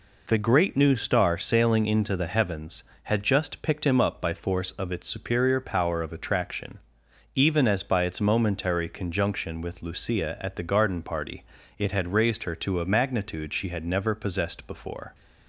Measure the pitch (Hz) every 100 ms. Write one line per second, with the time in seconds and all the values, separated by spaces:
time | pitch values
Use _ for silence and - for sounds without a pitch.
0 | _ _ - 110 107 131 196 135 143 127
1 | - 120 92 85 - 113 117 113 107 107
2 | 101 92 87 113 90 80 78 - - -
3 | - 107 98 135 156 - - 151 143 127
4 | 95 - 85 85 - 92 90 - 92 87
5 | - - - 120 127 131 - 95 87 85
6 | 80 80 - 95 87 - - - - _
7 | _ _ _ - 151 151 120 98 - 92
8 | 90 - 104 117 110 98 95 87 82 -
9 | 87 87 101 98 87 82 85 82 82 82
10 | - 113 78 - 95 - 82 101 107 90
11 | 80 80 76 - - - - _ 101 101
12 | 87 101 117 110 - 82 - 90 85 107
13 | 131 123 98 80 78 - 90 85 85 92
14 | 104 104 104 90 85 - - - - -
15 | - - - -